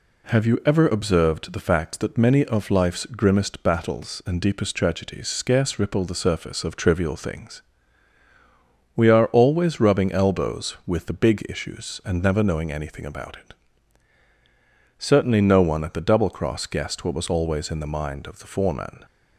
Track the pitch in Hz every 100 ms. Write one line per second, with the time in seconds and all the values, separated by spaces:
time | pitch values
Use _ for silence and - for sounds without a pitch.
0 | _ _ - 113 113 120 - 156 131 107
1 | 104 90 80 78 - 101 - 82 82 -
2 | 107 - 117 139 - 110 - 98 90 -
3 | - 110 101 98 98 - - 85 - 62
4 | - - - 87 101 98 104 - 90 -
5 | - - - - - 127 135 - 101 107
6 | 90 90 92 80 - - 85 - - 85
7 | 82 80 - - - - _ _ _ _
8 | _ _ _ _ _ _ _ _ _ -
9 | 113 113 113 120 127 160 175 - 107 98
10 | 95 92 98 87 60 120 - - - 85
11 | - 87 113 104 - - - - - -
12 | 110 90 95 98 107 80 80 76 76 -
13 | 73 71 - - _ - _ _ _ _
14 | _ _ _ _ _ _ _ _ _ _
15 | - 143 127 107 101 95 87 78 78 85
16 | 82 110 104 - 78 60 - - - -
17 | 90 73 - 85 82 76 76 80 76 76
18 | 73 69 67 - - - 98 65 50 -
19 | - _ _